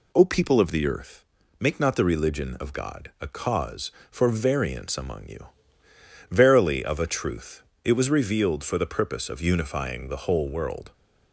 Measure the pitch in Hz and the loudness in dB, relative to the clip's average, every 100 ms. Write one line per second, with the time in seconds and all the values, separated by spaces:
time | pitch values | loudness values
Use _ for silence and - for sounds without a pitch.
0 | _ - 185 - 175 127 85 80 73 - | _ 4 4 4 4 4 4 2 -2 -4
1 | - - _ _ _ _ 123 - 139 127 | -10 -20 _ _ _ _ -4 0 0 2
2 | 92 80 78 73 65 64 71 71 - - | 2 2 0 -2 -8 -8 -10 -8 -10 -12
3 | - _ 71 - 127 104 60 55 - - | -18 _ -14 -6 -2 -2 -4 -8 -14 -14
4 | - - 123 113 127 143 87 62 50 - | -20 2 2 4 0 2 -2 -4 -8 -8
5 | 65 50 - - - _ _ _ _ - | -8 -10 -14 -18 -18 _ _ _ _ -20
6 | - - - 92 131 131 85 69 64 76 | -20 -20 -2 6 8 8 6 0 -4 -4
7 | 82 - - 58 - - _ _ - 120 | -2 -2 -6 -8 -14 -20 _ _ 0 2
8 | 131 151 104 107 98 76 - 85 87 - | 2 0 0 0 0 0 -2 -2 -2 -2
9 | 104 62 - 64 85 87 71 71 65 62 | -2 -4 -8 -2 0 0 0 -4 -6 -8
10 | 65 71 - 85 71 78 71 50 - _ | -8 -6 0 0 0 -4 -6 -6 -14 _
11 | _ _ _ | _ _ _